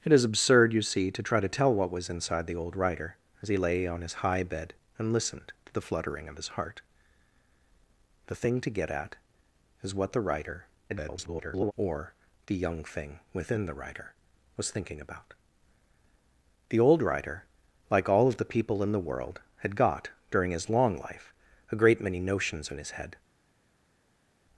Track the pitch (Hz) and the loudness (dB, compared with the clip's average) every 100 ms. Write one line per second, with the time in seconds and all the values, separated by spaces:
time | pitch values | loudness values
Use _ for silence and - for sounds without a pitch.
0 | - 147 120 107 - 123 117 110 104 - | 8 6 6 0 6 8 8 4 0 0
1 | 95 - 107 113 95 - 139 104 92 90 | -2 -2 0 0 0 2 2 4 0 -2
2 | 87 87 - 82 85 85 85 92 92 78 | -6 -6 -2 -4 -2 -4 -6 0 0 0
3 | 78 - _ _ 101 101 87 90 90 85 | -8 -12 _ _ -2 2 2 0 -2 -4
4 | 85 - 95 92 90 80 82 - _ - | -8 -4 0 0 -2 -6 -8 -16 _ -6
5 | 110 113 - - - - - 107 - 85 | 0 0 0 -8 -16 -20 -8 -8 -4 -4
6 | 76 73 76 80 - - 82 - _ _ | -4 -8 -10 -12 -10 -6 -8 -10 _ _
7 | _ _ _ _ _ _ _ _ _ _ | _ _ _ _ _ _ _ _ _ _
8 | _ _ - - 120 123 139 101 80 71 | _ _ -12 -4 -2 -2 -2 -4 -4 -4
9 | 78 - _ _ _ _ _ _ 95 98 | -8 -14 _ _ _ _ _ _ -8 -4
10 | 95 123 95 76 76 85 - _ _ 76 | -2 -2 -2 -4 -6 -12 -16 _ _ -8
11 | 76 71 - 82 82 95 104 - 98 73 | -6 -10 -8 -8 -6 -2 -2 0 -2 -2
12 | 87 _ _ _ - 95 87 82 76 - | -8 _ _ _ -6 -2 -2 -4 -8 -8
13 | 71 71 _ 92 80 113 92 69 - - | -10 -14 _ -8 -4 -2 -2 -6 -12 -14
14 | - _ _ _ _ - - 110 90 76 | -18 _ _ _ _ -8 -6 -6 -8 -12
15 | 76 78 _ - _ _ _ _ _ _ | -12 -16 _ -20 _ _ _ _ _ _
16 | _ _ _ _ _ _ _ 113 123 165 | _ _ _ _ _ _ _ 4 6 6
17 | 98 71 73 73 - _ _ _ _ 98 | 4 0 -4 -12 -16 _ _ _ _ 2
18 | 95 101 131 110 110 117 110 104 101 104 | 6 6 6 2 0 0 0 0 0 0
19 | 82 64 62 - _ _ 101 101 117 71 | -2 -6 -6 -10 _ _ -6 4 2 2
20 | - - _ 107 90 85 - 113 123 78 | -10 -18 _ 0 0 -2 0 2 2 0
21 | - - - _ _ _ _ 110 113 113 | -8 -14 -20 _ _ _ _ 6 6 6
22 | 101 90 92 98 - 80 73 71 71 - | 2 -2 -2 -2 -2 -6 -10 -10 -10 -12
23 | 73 - _ _ _ _ _ _ _ _ | -12 -14 _ _ _ _ _ _ _ _
24 | _ _ _ _ _ | _ _ _ _ _